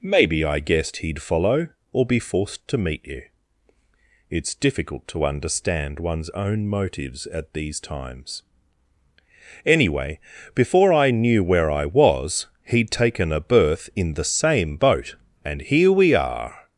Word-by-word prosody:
Maybe 85 - +3
I 75 -2 -1
guessed 80 +2 -1
he'd 80 -3 -7
follow 135 - 0 0.3
or 130 0 +2
be 120 0 +1
forced 100 -2 -5
to - - -1
meet - - -4
you. - - -12 1.1
It's - - -4
difficult - - -3
to - - -2
understand 75 +1 -3
one's 85 -1 -5
own 105 +2 -3
motives 90 -11 -6
at 80 -1 -10
these 75 0 -6
times. 65 -4 -11 1.2
Anyway, 75 +4 +2 0.4
before 185 +9 +5
I 140 -4 +5
knew 115 -3 +3
where 85 -3 +2
I 75 -1 -2
was 70 - +3 0.2
he'd 115 -2 +1
taken 115 -9 0
a 75 -1 -2
berth - - +2
in 85 -5 -2
the - - -5
same 135 - +1
boat, - - +1 0.3
and 70 -1 -7
here 170 +7 +5
we 195 -1 +6
are! 60 - -3
85 Hz, 145 wpm, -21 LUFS, 75-120 Hz, 1.2 s, we